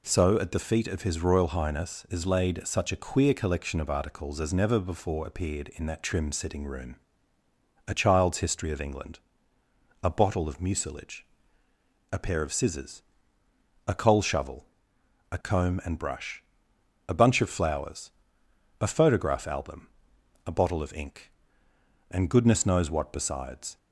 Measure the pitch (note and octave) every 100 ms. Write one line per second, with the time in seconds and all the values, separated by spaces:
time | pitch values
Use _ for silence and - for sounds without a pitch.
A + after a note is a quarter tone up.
0 | - - F#2 G#2+ F#2 - - A2+ A2+ F#2
1 | - D#2+ F2 F#2 E2+ F2 D2+ D2+ F2 -
2 | - F2+ F2+ F#2 F#2 F2 - - - -
3 | - B2+ C#3+ C3 G2 F2 - E2+ D2 C#2+
4 | - - D2 D2 D2+ F2+ G#2 A#2 F#2 E2+
5 | - D#2 - - E2 D2 C#2+ - D#2 D#2+
6 | - F2+ D2+ - D#2 D2 C#2+ C2 B1 A#1+
7 | _ _ _ _ _ _ _ _ - F#2+
8 | G#2 F#2 F2+ - F2 - D#2+ D2 C#2+ C2+
9 | - - _ _ _ _ _ _ _ _
10 | F2+ - G2 G#2 D2+ C#2 F2+ G2 - D2
11 | - - _ _ _ _ _ _ _ _
12 | _ - - E2 D2 - A#2+ D2 C2+ -
13 | _ _ _ _ _ _ _ _ - F#2+
14 | A2+ G#2+ - D#2 C2+ B1 _ _ _ _
15 | _ _ _ F2 - F#2 F2+ F2+ E2+ D#2+
16 | D2 C2 - - _ _ _ _ _ _
17 | - E2+ A#2+ - G#2+ - E2 D2 C#2+ D2+
18 | - _ _ _ _ _ _ _ G#2 -
19 | D#3+ G#2 D2+ C2+ - C#2 - - - _
20 | _ _ _ _ - E2 F2 E2+ D2 D2+
21 | C#2+ - - _ _ _ _ _ _ _
22 | _ F2+ F2+ B2 A#2 G#2+ G#2 F2+ D#2 D#2
23 | - D2+ - C2+ C2 B1+ - - _